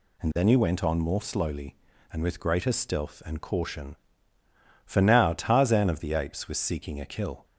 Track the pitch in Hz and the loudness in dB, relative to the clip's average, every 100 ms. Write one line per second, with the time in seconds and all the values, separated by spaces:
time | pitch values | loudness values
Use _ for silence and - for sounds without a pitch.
0 | _ _ 82 85 98 127 90 90 85 82 | _ _ -2 2 4 4 4 0 0 0
1 | 82 98 - 107 80 73 71 _ _ _ | 0 -2 -4 -4 -4 -4 -10 _ _ _
2 | _ 82 85 - 85 87 131 117 - 82 | _ -4 -4 -2 0 0 0 -4 -4 -4
3 | 73 - - 78 - 92 80 - 69 76 | -4 -10 -10 -8 -4 -4 -2 -6 -12 -14
4 | _ _ _ _ _ _ _ _ _ 104 | _ _ _ _ _ _ _ _ _ 4
5 | 98 120 87 82 - 123 131 110 101 78 | 6 6 4 0 2 2 4 4 2 -2
6 | 73 78 71 - - 76 - 82 - 71 | -2 -2 -4 -10 -8 -6 -4 -6 -6 -10
7 | 69 - 95 64 _ | -8 -6 -6 -8 _